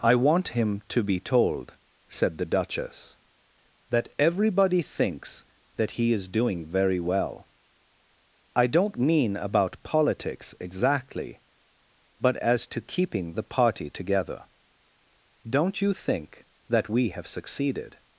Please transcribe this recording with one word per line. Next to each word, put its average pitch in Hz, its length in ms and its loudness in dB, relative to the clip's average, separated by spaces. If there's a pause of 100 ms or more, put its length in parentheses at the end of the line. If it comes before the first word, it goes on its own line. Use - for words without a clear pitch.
"I 117 120 6
want 151 340 2
him 107 400 0
to 117 140 2
be 98 160 0
told," 87 540 0 (340)
said 85 320 -2
the 90 60 -2
Duchess, - 720 -4 (720)
"that 117 260 0
everybody 180 640 2
thinks - 640 -4 (300)
that 110 180 -2
he 117 200 2
is 95 160 -2
doing 95 360 0
very 92 360 2
well. 85 480 -2 (1040)
I 123 120 4
don't 175 300 0
mean 127 380 2
about 98 480 0
politics 113 760 -2
exactly, 92 800 -4 (800)
but 127 180 2
as 120 300 0
to 113 140 -6
keeping 92 520 -2
the 104 100 -4
party 110 460 0
together. 90 540 -2 (1040)
Don't 156 340 0
you 196 120 2
think - 520 -6 (240)
that 110 220 2
we 117 200 2
have 87 180 -8
succeeded?" - 720 -4 (220)